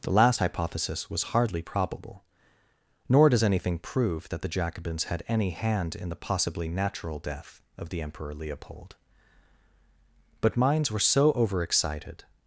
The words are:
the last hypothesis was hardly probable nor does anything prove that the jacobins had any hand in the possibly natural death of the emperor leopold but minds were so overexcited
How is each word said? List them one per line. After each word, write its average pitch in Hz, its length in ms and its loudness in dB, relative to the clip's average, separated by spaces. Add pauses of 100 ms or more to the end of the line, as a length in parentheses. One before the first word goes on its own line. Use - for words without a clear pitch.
the - 100 -2
last 113 300 6
hypothesis - 720 -2
was 92 200 -4
hardly 110 300 2
probable - 600 -4 (840)
nor 147 200 8
does 117 140 4
anything 92 380 2
prove 95 500 -2
that 82 140 -4
the 85 40 -4
jacobins 85 580 -4
had 87 220 -4
any 110 220 2
hand 90 460 -2
in 85 140 -6
the 85 60 -4
possibly 85 520 -2
natural 85 500 -2
death 71 440 -8 (160)
of 87 120 -8
the 85 120 -4
emperor 76 340 -8
leopold - 600 -10 (1400)
but - 160 2
minds 143 360 2
were 107 80 -2
so 143 320 4
overexcited 85 920 -2 (220)